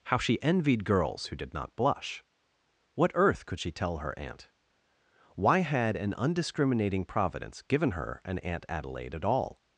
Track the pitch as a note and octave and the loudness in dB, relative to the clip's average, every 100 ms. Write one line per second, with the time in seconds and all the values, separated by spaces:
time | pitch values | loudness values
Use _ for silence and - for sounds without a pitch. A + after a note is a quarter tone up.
0 | - B2+ - A#2 C#3 F#3 D3 A#2 G2 G2 | 0 0 2 2 2 2 4 2 4 4
1 | C#2+ - - C#2+ C#2 D#2 - - C3 - | 2 -2 -10 -8 -6 -6 -8 0 0 0
2 | - - _ _ _ _ _ _ _ - | -6 -12 _ _ _ _ _ _ _ 0
3 | F3 - F#3+ F2 - F#2 F2 - F2+ E2 | 2 4 4 2 -6 -6 -6 -2 -2 -2
4 | D2 - C#2+ - - _ _ _ _ _ | -6 -6 -10 -12 -20 _ _ _ _ _
5 | _ _ _ - G#2 F3 E3 C#3 A2+ G2 | _ _ _ 2 4 4 2 2 2 0
6 | G2+ - C3 F3 E3 - C3+ A#2+ G2+ F#2+ | -2 0 0 0 -2 0 2 4 2 0
7 | F#2 A2 F#2 C2 G#1+ - _ C#3+ D#3 F2 | 0 0 0 -2 -10 -14 _ 2 2 0
8 | A1+ B1 - F#2 - E2+ - E2 C2+ C2 | -6 -8 -6 -4 -4 -6 -6 -6 -6 -8
9 | B1+ D#2+ G2 B2+ - - _ | -8 -4 0 0 -2 -10 _